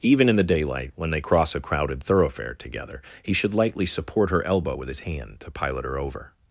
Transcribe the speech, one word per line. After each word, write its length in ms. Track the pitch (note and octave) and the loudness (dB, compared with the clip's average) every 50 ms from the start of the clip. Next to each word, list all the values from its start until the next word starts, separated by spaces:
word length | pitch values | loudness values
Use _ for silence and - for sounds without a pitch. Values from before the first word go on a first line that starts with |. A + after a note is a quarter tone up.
| - | 6
Even 260 | A#2 C#3 C3+ C3 B2 | 4 6 6 6 6
in 60 | A2 | 6
the 80 | G2+ F#2+ | 4 4
daylight, 480 | F2 F2+ D#2 D2+ C#2 C2 C2 B1+ C#2 _ | 4 2 2 2 -2 -4 -6 -6 -8 _
when 160 | - E2 D#2+ | -6 -4 -2
they 100 | D#2+ D#2 | -2 -4
cross 320 | D2 - F2+ E2 D#2+ - - | 0 2 4 4 4 2 0
a 60 | C#2+ | -4
crowded 420 | C2 - - D2 D2 C#2 C2+ C2+ | -4 -4 -2 -2 -2 -4 -4 -8
thoroughfare 540 | - - F#2+ F#2+ E2+ C#2+ - - A1+ A#1+ B1 | -2 2 4 4 4 2 0 -8 -10 -10 -12
together, 480 | - - B1 A1+ A1+ - - - C2 - - - - | -12 -14 -12 -10 -10 -12 -12 -14 -16 -16 -18 -20 -12
he 120 | _ - F#2 | _ 0 0
should 200 | - - G#2 G#2 | 2 2 2 2
lightly 320 | G#2+ A2+ A2 - - F#2+ | 2 2 2 2 0 0
support 460 | F2+ - - - - - A2 G#2 F#2 | 0 0 -2 -4 -2 2 2 2 4
her 120 | F2+ E2 - | 2 0 2
elbow 300 | E2 F#2+ F#2 E2+ - C2 | 2 0 0 0 -2 -4
with 140 | C#2 C2 | -6 -6
his 140 | B1+ C2 - | -8 -10 -8
hand 400 | - - D#2+ C#2 A1+ G1+ G#1 - | -8 -8 -8 -8 -8 -12 -16 -16
to 100 | - - | -16 -14
pilot 360 | C2 - C#2+ C#2 C2 B1+ B1+ | -8 -6 -4 -4 -4 -4 -6
her 120 | B1+ C2+ | -6 -6
over. 360 | C#2 C#2 C#2 - - - - _ _ _ _ | -4 -6 -6 -8 -10 -16 -16 _ _ _ _